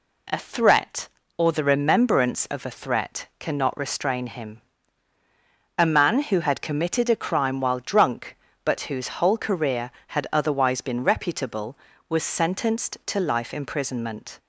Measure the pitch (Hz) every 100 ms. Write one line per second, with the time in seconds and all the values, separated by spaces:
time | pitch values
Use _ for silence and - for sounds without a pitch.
0 | _ _ - 180 - - 226 165 - -
1 | - _ _ - 165 156 143 143 143 185
2 | 240 165 123 - - 135 127 - 131 120
3 | - - - _ - 147 131 - 139 -
4 | 139 127 123 - 110 110 _ _ _ _
5 | _ _ _ _ _ _ _ - 165 151
6 | 147 233 294 180 151 165 - 147 170 -
7 | 233 226 - 160 135 135 131 127 - 214
8 | 156 113 - - _ _ - 139 - 131
9 | 123 - 185 220 - 180 147 123 120 -
10 | _ 151 143 156 151 135 131 127 - 120
11 | 139 220 - - 127 110 107 - - _
12 | _ 160 - - 170 190 226 226 - -
13 | - 202 170 117 120 160 139 151 139 123
14 | 113 110 - -